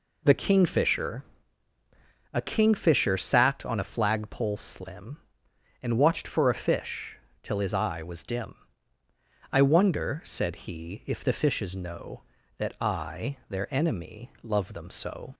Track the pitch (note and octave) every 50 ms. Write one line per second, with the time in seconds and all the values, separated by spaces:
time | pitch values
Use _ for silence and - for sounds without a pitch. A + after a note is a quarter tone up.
0 | _ _ _ _ _ C#3+ C3+ - - - G3 G3 F#3 - - A2+ E2+ - - -
1 | E2 D2 G2 C3 - - - _ _ _ _ _ _ _ _ _ _ _ _ _
2 | _ _ _ _ _ _ - - - - - - G#3+ A3 G#3+ - - E3+ C#3 -
3 | - G#2+ F#2+ F#2+ - - - B2 B2 C3+ - - - B2+ A#2 G#2 F#2+ - - -
4 | G#2+ G#2 A2 G#2+ G#2+ - - - A#2 G#2+ G#2 - - - - - - E2+ F#2 F#2+
5 | - A2+ D3 - _ _ _ _ _ _ _ _ _ _ _ _ - A#2+ A#2 A#2
6 | C#3 E3 E3 - - - - D#3+ C#3+ B2+ A#2 - - - D3+ - - - - -
7 | - - - - _ _ _ _ - - A2 G2 G2+ F2+ G2 F#2+ G#2+ F#2+ E2 E2
8 | - F2 F2 E2 - - A#2+ B2 G#2 F2+ F2 _ _ _ _ _ _ _ _ _
9 | _ _ _ _ _ _ _ _ - - - C#3 C#3 C#3 D3+ F3 G#3 G3+ C#3 F2
10 | D#2+ F2 C3 E3 - - - - G2+ F2 F2 - - - F2 D#2+ E2 E2 F#2+ G#2+
11 | - - A#2 - - C3 B2 - - D3 - - G#2+ F2 F#2 F#2+ F2 E2+ E2+ -
12 | - G#2 A2+ - _ _ _ _ _ _ _ _ G#2+ - - _ A#2 G#2+ F#2+ E2+
13 | D#2 D#2+ D#2+ E2 F#2+ C3+ C#3 _ _ _ G#2 F#2+ G2 - C3 C3 D#3+ E3+ A#2 F2
14 | D#2+ - F2+ G2+ A#2 - _ _ - G#2+ G#2+ G#2 F#2 - G#2 E2+ D#2+ E2+ - -
15 | - - - - F2+ - C3+